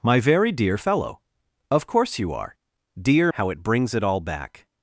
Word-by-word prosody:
"My 120 +1 +5
very 165 - +4
dear 100 - -1
fellow, - - -2 0.5
of 150 +1 +2
course 235 - 0
you 90 -6 -3
are. - - -9 0.4
Dear 160 - +4
how 95 -10 -3
it 85 -3 -8
brings 115 +3 0
it 115 -2 -1
all 95 -1 0
back. 75 -5 -10
115 Hz, 185 wpm, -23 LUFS, 95-150 Hz, 0.5 s, My